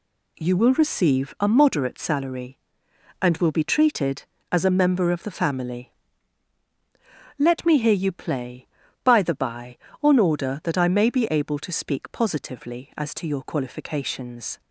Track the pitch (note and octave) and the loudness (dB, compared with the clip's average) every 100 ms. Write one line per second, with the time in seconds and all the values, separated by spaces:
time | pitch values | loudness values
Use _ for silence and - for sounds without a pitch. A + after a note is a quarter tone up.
0 | _ _ _ _ E3 F3+ A#3+ C4 D#4 - | _ _ _ _ 0 4 4 4 0 2
1 | E3+ C3 C3+ - G3+ A#3 D4 D#3 B2+ - | 2 2 -2 -2 2 4 4 2 -4 -4
2 | - C#3+ C3+ B2+ B2+ - _ _ _ _ | -4 -4 -4 -8 -10 -14 _ _ _ _
3 | _ _ F#3 D#3+ E3+ D#3 D3+ - D#4 - | _ _ 0 2 0 0 -2 2 2 2
4 | C3+ C3+ - _ _ F3 F#3 F#3 F3+ F#3 | -4 -4 -12 _ _ 0 2 2 2 2
5 | F3 F3 G3 - D#3+ C3 B2 A#2+ A#2+ _ | 0 -2 -6 -4 -2 -2 -6 -8 -12 _
6 | _ _ _ _ _ _ _ _ _ _ | _ _ _ _ _ _ _ _ _ _
7 | _ - - - D4+ E4+ E4+ D4+ A3+ G3+ | _ -20 -20 0 2 2 2 4 4 2
8 | F#3+ - - C3+ B2 B2 _ _ _ _ | 0 -4 -4 -4 -4 -12 _ _ _ _
9 | - A#3 F3 C#3+ B2+ A#2+ B2 A#2+ - - | 2 4 2 -2 -4 -6 -14 -18 -20 -2
10 | D4 C#4 F3+ D3+ C3+ C3+ - E3+ F3 G3 | 4 4 4 2 -2 -2 -4 0 2 2
11 | A3+ B3+ A#3+ D#3 C#3+ D3 - - - C#3 | 2 2 0 -2 -2 -6 -6 -10 -4 -6
12 | - - A3 D3 - B2 A#2+ A#2+ C3 - | -6 -4 -2 -2 -8 -12 -10 -12 -12 -10
13 | D3 - D#3+ C#3 - D3+ C3 - - D3 | -8 -6 -6 -6 -4 -4 -4 -8 -6 -6
14 | C3+ - B2 A#2+ - - _ | -6 -8 -10 -10 -12 -14 _